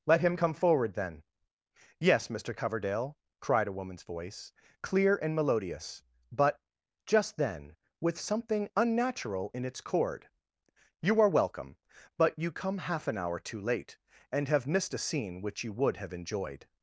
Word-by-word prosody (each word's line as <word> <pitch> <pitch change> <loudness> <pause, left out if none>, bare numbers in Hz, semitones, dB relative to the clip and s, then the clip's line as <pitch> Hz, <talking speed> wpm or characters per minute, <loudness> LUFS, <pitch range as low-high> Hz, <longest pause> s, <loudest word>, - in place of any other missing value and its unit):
"Let 165 +1 +7
him 175 0 +4
come 170 -2 +1
forward, 145 - +4
then!" 85 -6 -5 0.7
"Yes, - - +5
Mister - - -5
Coverdale," 115 +5 -2 0.2
cried 105 - +3
a 100 - -4
woman's 95 -2 -9
voice, 85 +3 -9 0.3
clear 195 +1 +4
and 155 -4 -2
melodious, 115 - -1 0.3
but, - - +4 0.5
just 215 0 +3
then, 80 - -3 0.2
with 170 0 0
something 215 -1 -1
unnatural 230 - +1
in 125 0 -5
its 130 0 -6
chord, - - -1 0.7
"you 215 +6 +4
are 210 -2 +8
welcome! - - 0 0.4
But 165 -1 +5
you 165 +2 -2
come 190 +2 -4
half 160 -3 -2
an 105 - -1
hour 85 -1 -2
too 105 +4 -9
late, 120 +2 -3 0.3
and 145 -1 0
have 145 -4 +3
missed 190 +6 +1
a - - -3
scene 100 - -3
which 105 0 -4
you 115 -3 -6
would 130 +2 +1
have 100 -2 -9
enjoyed!" 90 -4 -6
135 Hz, 160 wpm, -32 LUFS, -, 0.7 s, are